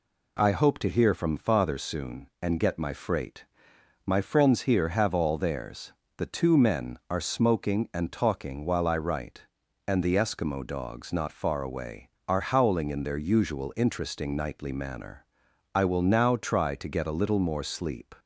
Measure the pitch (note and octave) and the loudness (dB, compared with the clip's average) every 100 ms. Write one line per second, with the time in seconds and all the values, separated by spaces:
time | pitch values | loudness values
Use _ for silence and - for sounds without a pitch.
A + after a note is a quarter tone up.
0 | _ _ _ - G#2 F#2+ D3 C#3 F#2+ F2 | _ _ _ 0 2 4 2 2 0 4
1 | A2+ F2 E2 D2+ - A2 E2+ C#2 - D2+ | 4 4 0 -2 2 2 2 -2 -6 -6
2 | C2 B1+ C#2 _ F2 E2+ G2+ - D2 C#2+ | -6 -10 -14 _ -2 2 0 0 -6 -6
3 | - E2 B1 - - _ _ _ _ _ | -2 -2 -2 -12 -20 _ _ _ _ _
4 | - F#2+ - D3+ C#3 A#2+ - A2 E2 F#2 | 0 0 2 4 6 4 2 2 2 2
5 | G#2 F2 D#2+ D#2 E2+ C#2 G#1+ - - _ | 2 2 0 0 -2 -2 -8 -14 -18 _
6 | _ - F2+ - E3+ D#3+ A#2 D2+ B1 B1 | _ -8 -8 0 4 6 6 2 -4 -12
7 | _ F2 - - A#2 A2+ - G2+ A2+ F2 | _ -4 -4 0 2 2 0 -2 -2 -4
8 | F2 - A#2 F#2+ D2 C#2 D#2 F2 E2+ E2 | -4 0 0 0 -6 -6 -2 0 2 0
9 | D#2+ D2+ A#1 - _ _ _ _ - F#2+ | -2 -4 -6 -18 _ _ _ _ -2 0
10 | F2 F#2+ A2 - D#2+ C#2 C2 C#2+ A#1+ B1 | 2 2 0 -2 -4 -4 -6 -8 -8 -12
11 | - E2+ D2+ - F2 D2 C2+ C2 A#1+ G#1+ | -4 -4 -4 -4 -2 -2 -4 -8 -10 -12
12 | - _ - F#2+ - C3 A#2+ F2 D2 C#2+ | -18 _ -2 -2 2 2 4 2 0 -2
13 | C#2+ D2 D#2 A2 F#2 C#2+ C2+ - A#2+ - | -4 -4 2 2 2 -2 -6 0 0 0
14 | D2+ - D2 C#2+ D2+ - C#2 C2+ C#2 A#1+ | -8 -6 -4 -2 -4 -6 -6 -6 -6 -8
15 | G1+ G1+ _ _ _ _ _ G2 F#2+ F2+ | -12 -16 _ _ _ _ _ 0 2 2
16 | F2+ A2 A#2+ A#2+ - G#2 D2+ C#2+ D#2+ E2+ | 4 4 4 0 0 0 0 -4 -4 -4
17 | D2+ D#2 G#2 G#2 F2 D2+ C#2+ - E2 A#1+ | -2 -2 0 2 0 -2 -6 -6 -6 -6
18 | - - | -14 -20